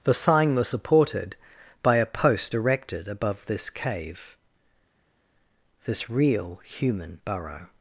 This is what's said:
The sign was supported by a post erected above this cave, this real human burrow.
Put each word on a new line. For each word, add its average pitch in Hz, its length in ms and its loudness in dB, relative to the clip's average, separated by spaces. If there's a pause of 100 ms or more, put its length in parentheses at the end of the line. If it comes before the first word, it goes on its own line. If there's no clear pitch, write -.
The 135 120 4
sign 156 400 4
was 123 120 2
supported 123 680 2 (480)
by 123 140 4
a 113 100 2
post - 480 0
erected 113 560 -2
above 101 380 -4
this - 240 -4
cave, 82 680 -8 (1500)
this - 240 -4
real 113 540 0
human 87 640 -4
burrow. 85 440 -8 (120)